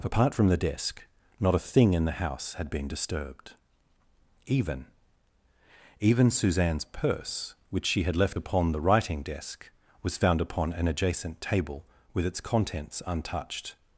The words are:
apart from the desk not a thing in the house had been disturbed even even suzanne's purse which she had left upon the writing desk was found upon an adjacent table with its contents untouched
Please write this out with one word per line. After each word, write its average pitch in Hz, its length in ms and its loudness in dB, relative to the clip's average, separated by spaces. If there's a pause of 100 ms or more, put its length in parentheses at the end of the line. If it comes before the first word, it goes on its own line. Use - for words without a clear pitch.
apart 120 300 2
from 104 140 4
the 90 100 6
desk - 480 -4 (340)
not 92 140 4
a 87 140 0
thing 117 260 6
in 82 120 2
the 80 140 -2
house 73 360 -6
had 80 160 -6
been 71 160 -4
disturbed 71 640 -8 (920)
even 82 380 -2 (1120)
even 117 320 6
suzanne's 87 540 2
purse - 680 -6 (160)
which 95 160 -4
she - 160 0
had 82 140 0
left 90 240 0
upon 87 340 0
the 78 100 -2
writing 82 420 2
desk - 480 -12 (300)
was - 160 -4
found 85 240 4
upon 85 320 -2
an 85 140 -2
adjacent 85 540 -2
table 73 440 -2 (280)
with 87 120 0
its 90 140 -4
contents - 680 -2
untouched - 680 -6 (220)